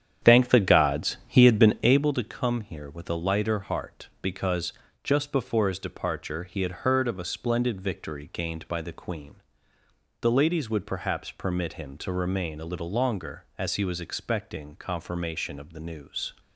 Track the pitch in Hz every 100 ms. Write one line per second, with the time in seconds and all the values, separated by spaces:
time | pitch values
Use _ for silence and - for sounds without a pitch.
0 | _ _ 120 120 123 120 95 85 73 73
1 | - - - 127 123 107 110 - 127 139
2 | 147 131 110 - 123 120 104 78 73 80
3 | - 85 90 101 107 107 92 82 - _
4 | - _ 98 92 95 90 82 - _ _
5 | - 147 - 139 - 113 101 90 92 -
6 | 90 78 - 78 90 98 90 87 131 131
7 | 127 95 90 - 120 117 123 95 95 87
8 | - 73 73 - 82 82 - 85 82 -
9 | - 82 71 - _ _ _ _ _ _
10 | _ _ 120 123 156 170 113 110 - 92
11 | 98 82 - - 95 90 85 - 69 69
12 | - 90 90 95 85 78 82 85 85 107
13 | 127 104 76 71 _ - 95 - 95 87
14 | 85 - - 110 - 80 73 76 - 87
15 | - 87 85 80 - 73 76 80 82 80
16 | 71 - - - _